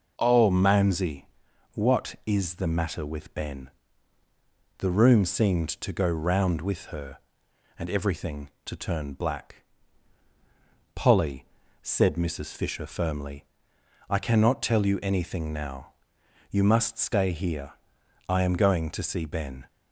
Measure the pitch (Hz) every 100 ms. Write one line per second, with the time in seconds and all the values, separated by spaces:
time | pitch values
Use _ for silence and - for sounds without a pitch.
0 | _ - 120 123 107 92 98 101 98 90
1 | 90 71 - _ _ _ _ - 113 123
2 | - - - 101 87 - 85 82 82 -
3 | 76 78 - - 76 69 65 _ _ _
4 | _ _ _ _ _ _ _ _ 95 90
5 | 123 117 95 - 104 87 80 - - 85
6 | 90 82 82 95 92 80 87 95 - 76
7 | 69 69 _ _ _ _ _ - 87 98
8 | 95 85 82 73 69 _ - 92 - 82
9 | 71 67 82 71 - - _ _ _ _
10 | _ _ _ _ _ _ _ _ _ -
11 | 127 107 78 65 - _ _ _ - -
12 | 98 80 85 - 78 - 90 - 78 -
13 | 82 73 71 71 _ _ _ _ _ _
14 | - 98 - 113 110 135 - 110 98 98
15 | 98 98 82 90 78 76 71 67 - _
16 | _ _ _ _ _ 101 101 113 - -
17 | - 104 95 80 92 76 71 - _ _
18 | _ _ - 92 92 90 101 87 80 -
19 | - 92 78 78 73 65 - _ _